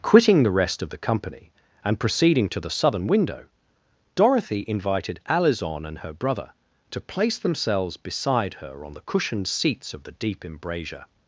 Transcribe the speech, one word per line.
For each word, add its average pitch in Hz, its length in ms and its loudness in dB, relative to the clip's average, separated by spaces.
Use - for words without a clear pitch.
Quitting 214 400 8
the 110 100 4
rest 90 300 0
of 80 80 -6
the - 80 -10
company, - 560 -4
and 107 140 0
proceeding 127 500 2
to - 100 -6
the 82 120 -8
southern 98 340 0
window, 156 400 0
Dorothy 208 520 2
invited 98 520 -2
Alizon 104 560 0
and 78 140 -10
her 82 160 -10
brother 107 380 -4
to - 100 -6
place 220 360 -2
themselves 101 600 -2
beside 110 580 -2
her 69 300 -14
on 73 80 -12
the 76 100 -16
cushioned - 460 -2
seats - 440 -2
of 71 120 -16
the 73 80 -12
deep 104 320 -6
embrasure. 82 600 -8